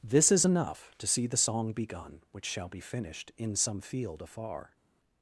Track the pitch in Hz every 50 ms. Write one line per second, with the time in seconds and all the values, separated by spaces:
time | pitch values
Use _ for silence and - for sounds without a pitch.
0 | - 110 120 147 160 - 202 180 160 185 180 175 143 73 78 - - - - -
1 | - - - 123 120 120 127 120 - - 110 113 113 110 107 120 113 - 92 87
2 | 87 76 71 78 _ _ - 101 - - - - 90 87 - 90 - - - 123
3 | 107 80 82 - - - _ - 113 110 101 95 - 120 104 95 - - - 131
4 | 120 98 80 78 85 - - 113 113 113 85 73 - - _ _ _ _ _ _
5 | _ _ _ _